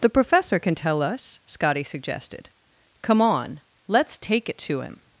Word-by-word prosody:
"The 235 - +6
professor 265 - +4
can 175 0 -1
tell 155 -2 -1
us," 245 - -1
Scotty 145 -3 0
suggested. 140 -1 -8 0.5
"Come 220 -1 +4
on. 225 -8 +1 0.3
Let's 235 +9 +2
take 225 +1 -1
it - - -6
to - - -2
him." - - -13
215 Hz, 160 wpm, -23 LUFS, 155-235 Hz, 0.5 s, The